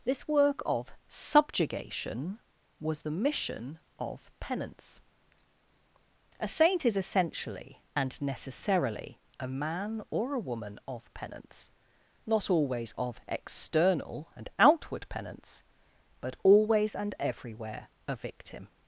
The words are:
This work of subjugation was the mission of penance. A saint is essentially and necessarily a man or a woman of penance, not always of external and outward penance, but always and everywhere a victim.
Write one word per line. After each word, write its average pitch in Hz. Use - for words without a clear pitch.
This -
work 285
of 120
subjugation -
was 151
the 151
mission 165
of 117
penance. -
A -
saint 339
is 220
essentially -
and 131
necessarily 139
a 131
man 170
or 233
a 269
woman 113
of 123
penance, -
not 214
always 127
of 123
external -
and 113
outward 254
penance, -
but 127
always 214
and 208
everywhere 117
a 135
victim. -